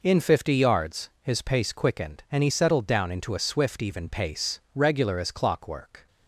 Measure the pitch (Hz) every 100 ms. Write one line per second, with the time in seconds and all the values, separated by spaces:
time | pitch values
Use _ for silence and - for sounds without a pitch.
0 | 185 185 - 156 - 135 131 98 80 -
1 | - _ - 120 - 131 107 - 139 -
2 | 78 73 - 139 143 - 165 156 104 110
3 | 90 90 - 95 - - 139 - 107 92
4 | 85 - 87 76 - - _ 135 147 139
5 | 113 90 87 - 117 82 - 71 - -
6 | _ _